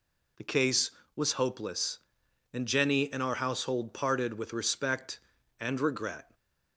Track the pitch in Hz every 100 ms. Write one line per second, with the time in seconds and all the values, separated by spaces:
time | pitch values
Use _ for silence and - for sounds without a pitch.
0 | _ _ _ _ - 143 131 127 - -
1 | _ - 147 - 131 - 107 87 - -
2 | _ _ _ _ _ 123 120 131 143 139
3 | 139 139 131 120 131 123 - 127 113 -
4 | 135 131 120 107 110 117 107 - 139 131
5 | - - _ _ _ _ 117 135 147 117
6 | 104 82 - _ _ _ _